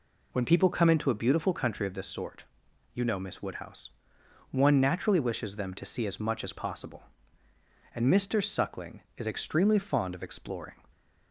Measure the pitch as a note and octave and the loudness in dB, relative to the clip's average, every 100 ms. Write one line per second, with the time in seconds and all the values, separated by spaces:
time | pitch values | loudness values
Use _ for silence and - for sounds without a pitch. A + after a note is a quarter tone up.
0 | _ _ _ C3 A#2+ E3 F#3 - E3+ E3 | _ _ _ -4 2 4 4 4 4 6
1 | C#3+ A2 A#2 D#3+ F#3+ - B2 - G2 F#2+ | 2 2 2 2 0 0 -2 0 -4 -4
2 | - - F#2 - - _ _ _ _ A#2+ | -8 -6 -8 -10 -20 _ _ _ _ -4
3 | A#2+ G2 F#2+ - F#2+ - F#2 - - _ | -2 -2 -4 -6 -8 -8 -12 -12 -16 _
4 | _ _ _ - _ C3 C#3+ C#3+ C3+ F3+ | _ _ _ -20 _ 2 6 6 4 2
5 | - F#3+ A#2+ G#2+ G#2 G2+ F#2+ F#2 G#2 - | 2 2 2 -2 -6 -4 -6 -4 -6 -2
6 | G#2+ - A2 A2+ A2+ - G2+ F2+ D#2+ C#2+ | -4 -2 -4 -2 -6 -6 -6 -6 -10 -12
7 | - _ _ _ _ _ _ _ _ A#2 | -20 _ _ _ _ _ _ _ _ 0
8 | B2 F#3+ - A3 - - G#2 - E2+ F#2+ | 4 4 4 0 0 -2 -2 -4 -12 -14
9 | _ - A2 - - D#3 G3+ G#3+ - B2+ | _ -6 -4 -2 0 2 4 2 0 -2
10 | F#2 F2+ F#2 - - F2+ E2 - _ _ | -2 -6 -8 -10 -8 -8 -8 -16 _ _
11 | _ _ _ | _ _ _